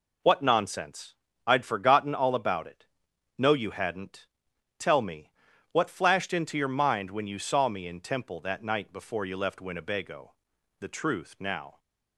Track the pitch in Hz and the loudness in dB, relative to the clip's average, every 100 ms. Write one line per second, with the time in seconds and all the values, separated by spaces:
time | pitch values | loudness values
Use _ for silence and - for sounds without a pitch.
0 | _ _ 165 180 139 113 101 - 76 - | _ _ 4 4 4 4 2 -8 -10 -16
1 | - _ _ _ - 127 - 107 117 139 | -20 _ _ _ 2 2 2 2 6 6
2 | 143 143 131 123 104 87 76 - _ _ | 4 -2 0 0 0 -2 -6 -20 _ _
3 | _ _ _ - 135 147 104 92 92 85 | _ _ _ 0 4 4 0 -2 -4 -4
4 | 98 - _ _ _ _ _ _ 175 147 | -14 -18 _ _ _ _ _ _ 2 2
5 | 104 78 - _ _ _ _ 160 175 - | 2 -10 -16 _ _ _ _ 0 0 2
6 | 185 190 - 180 160 151 139 131 143 110 | 4 4 0 -4 -2 -2 -2 2 2 2
7 | 95 104 104 101 - 143 131 98 87 87 | -4 -6 -6 -8 -2 0 0 -2 -10 -12
8 | - 135 - 85 90 95 110 107 92 95 | -6 -6 -6 -8 -6 -6 -4 -4 -6 -16
9 | - 110 95 95 95 - 92 85 80 101 | -8 -6 -4 -4 -4 -4 -10 -10 -6 -6
10 | 85 73 62 _ _ _ _ _ 95 - | -6 -16 -18 _ _ _ _ _ -14 -6
11 | 160 104 73 - 95 87 71 _ _ _ | -4 -4 -8 -10 -8 -6 -10 _ _ _
12 | _ | _